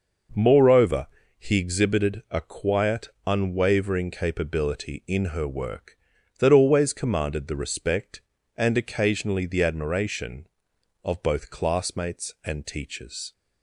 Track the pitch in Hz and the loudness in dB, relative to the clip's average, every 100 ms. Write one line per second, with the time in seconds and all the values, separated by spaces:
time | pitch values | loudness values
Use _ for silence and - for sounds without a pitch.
0 | _ _ _ 101 113 143 131 127 107 69 | _ _ _ 2 6 8 8 8 6 0
1 | - _ _ _ - 101 87 90 104 104 | -6 _ _ _ 0 0 0 0 2 2
2 | 101 104 _ 85 - - 101 101 104 113 | 0 -4 _ -8 -8 -6 -2 0 0 -2
3 | - _ - 101 95 90 92 101 98 92 | -10 _ -2 -2 -2 0 2 2 0 -2
4 | 90 - 85 82 76 80 73 69 - 71 | -4 -4 -4 -4 -4 -2 -2 -4 -10 -12
5 | - 95 92 82 73 65 62 52 _ _ | -4 -2 -2 -4 -6 -6 -8 -10 _ _
6 | _ _ _ _ 131 143 135 143 143 - | _ _ _ _ 6 6 6 4 2 -2
7 | 131 85 73 76 71 71 64 - 85 92 | -4 -2 -2 -4 -6 -8 -6 -6 -2 -4
8 | - - _ _ _ - 117 117 - - | -6 -20 _ _ _ -4 0 0 -4 0
9 | 107 104 107 95 90 92 85 80 76 90 | 0 0 -2 -2 -2 0 0 0 -4 -2
10 | 104 - 60 64 78 _ _ _ _ _ | -4 -6 -10 -14 -20 _ _ _ _ _
11 | - 87 80 73 - - 82 87 - - | -6 -2 0 -2 -4 -4 -2 0 -4 -6
12 | 87 87 - - - 76 - 78 67 - | -6 -8 -14 -12 -8 -8 -8 -10 -10 -14
13 | - - - _ _ _ | -14 -14 -16 _ _ _